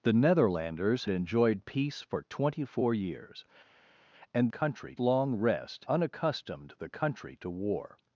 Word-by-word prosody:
The 115 - +4
Netherlanders 110 - +4
enjoyed 100 +3 +2
peace 140 +1 -2
for - - -5
twenty 145 +1 -2
four 125 -2 +1
years, 95 -6 -6 0.9
and 120 0 +3
country 145 +4 -4
long 130 +1 +3
rest 115 +2 -1
unaccustomed 70 0 -2
the - - -9
country - - -4
to 90 - -6
war. 100 +3 -4
115 Hz, 125 wpm, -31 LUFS, 95-135 Hz, 0.9 s, The